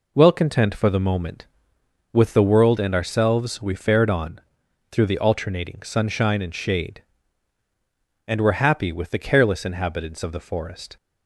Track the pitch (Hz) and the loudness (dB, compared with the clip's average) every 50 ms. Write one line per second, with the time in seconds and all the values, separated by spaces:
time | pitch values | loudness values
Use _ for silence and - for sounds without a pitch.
0 | _ _ _ 139 151 175 170 - 170 147 - 135 110 101 - - - 104 95 95 | _ _ _ 6 6 6 6 4 -2 0 2 2 0 0 0 0 0 0 2 2
1 | 95 95 92 90 85 85 - - - _ _ _ _ _ _ _ _ _ _ _ | 0 0 -2 -2 -4 -8 -10 -14 -20 _ _ _ _ _ _ _ _ _ _ _
2 | _ _ - 113 113 - - 117 101 98 104 110 113 117 120 107 101 98 92 90 | _ _ 2 2 2 4 4 2 4 6 6 4 6 4 2 0 -2 -2 -2 -2
3 | 87 - - 117 110 113 117 117 120 117 - - 104 98 95 - - - 107 110 | -4 -2 -2 0 0 0 0 -2 -4 -6 -10 -8 -6 -6 -6 -2 0 2 4 4
4 | 113 104 98 85 80 82 - - _ _ _ _ _ _ _ _ _ _ - - | 4 2 0 -4 -4 -8 -12 -16 _ _ _ _ _ _ _ _ _ _ 0 0
5 | 110 95 98 - - 107 110 - - 104 92 87 87 - - - - - - 117 | 2 2 0 0 2 2 2 2 -2 -8 -6 -6 -8 -10 -12 -16 -18 -6 -4 -2
6 | 110 107 - - 117 107 104 101 95 87 - - - 110 98 87 - - - - | -2 -2 -2 -2 0 0 0 -2 -4 -8 -10 -8 -4 -2 -2 -2 -4 -6 -12 -18
7 | _ _ _ _ _ _ _ _ _ _ _ _ _ _ _ _ _ _ _ _ | _ _ _ _ _ _ _ _ _ _ _ _ _ _ _ _ _ _ _ _
8 | _ _ _ _ _ - 110 104 107 107 98 92 131 147 151 - - 90 80 85 | _ _ _ _ _ -6 -4 2 2 2 2 2 0 0 0 0 -4 -6 -6 -6
9 | 87 - - - - - - 139 127 104 98 - - 95 87 87 92 85 80 87 | -8 -6 -6 -8 -4 2 2 4 4 4 0 -4 -6 -8 -6 -4 -6 -4 -4 -6
10 | 80 80 80 - - 85 80 85 - - 92 85 80 82 90 - - - - _ | -8 -8 -10 -10 -10 -8 -8 -10 -10 -8 -8 -8 -8 -10 -14 -16 -18 -20 -20 _
11 | _ _ _ _ _ | _ _ _ _ _